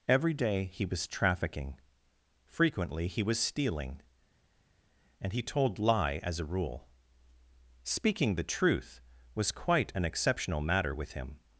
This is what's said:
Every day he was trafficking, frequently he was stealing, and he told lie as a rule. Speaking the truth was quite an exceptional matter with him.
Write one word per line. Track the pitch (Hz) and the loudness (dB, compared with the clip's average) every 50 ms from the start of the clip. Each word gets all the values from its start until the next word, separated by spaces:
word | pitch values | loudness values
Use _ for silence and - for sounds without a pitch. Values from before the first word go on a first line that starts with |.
| _ | _
Every | - 127 131 156 165 160 | 4 4 4 4 2 0
day | 139 127 110 101 95 98 | 2 2 2 2 2 0
he | 92 - - 101 | -2 -2 -2 -2
was | 90 92 85 - | 0 0 -4 -4
trafficking, | - - - - 92 90 - - 82 - 78 69 69 67 - _ _ _ _ _ _ _ _ _ _ _ _ _ | -6 -2 2 4 4 4 4 -2 -4 -2 -6 -6 -8 -10 -12 _ _ _ _ _ _ _ _ _ _ _ _ _
frequently | _ - - 165 156 - 104 90 - 73 80 85 | _ 0 2 2 2 2 0 -2 -2 -2 -4 -4
he | 90 - 117 101 | -2 -2 -2 0
was | 95 - - | 0 0 0
stealing, | - - - 143 143 120 85 76 69 65 67 67 - _ _ _ _ _ _ _ _ _ _ _ _ _ _ _ _ _ _ _ _ _ _ _ | -2 -2 -2 -2 -2 0 0 -2 -4 -6 -8 -12 -16 _ _ _ _ _ _ _ _ _ _ _ _ _ _ _ _ _ _ _ _ _ _ _
and | - 95 | -6 -4
he | 92 120 | -4 -4
told | 120 - - 143 135 123 95 107 | -6 -2 0 0 0 0 0 2
lie | 107 110 113 107 82 71 71 82 | 2 2 4 4 2 0 -2 -2
as | - 87 82 80 | -4 -4 -4 -4
a | 80 | -4
rule. | 73 87 95 85 67 60 60 - - - _ _ _ _ _ - - - - - - - - - - - - - | -2 -2 -2 -2 -2 -6 -8 -12 -18 -20 _ _ _ _ _ -20 -20 -20 -20 -20 -20 -20 -20 -20 -20 -20 -14 -10
Speaking | - - - - 214 - - 151 110 95 | -8 -8 0 0 0 2 4 2 2 2
the | 80 85 | 0 -2
truth | - - - 185 175 135 67 - - - - - - - - - - - | -4 -2 2 2 4 4 2 -2 -8 -20 -20 -20 -20 -20 -20 -20 -8 -4
was | 110 104 - | -2 -2 -2
quite | - - - - 175 160 - - - | -2 -4 0 2 2 2 2 0 0
an | 95 87 | 0 0
exceptional | 80 - - - 131 127 - - - 82 76 | 0 0 0 0 0 0 0 -2 -2 -2 0
matter | 76 80 90 95 87 73 69 | 2 2 2 2 2 0 -2
with | 73 73 - | -4 -6 -6
him. | - 71 65 67 67 65 _ _ _ | -6 -8 -8 -8 -12 -16 _ _ _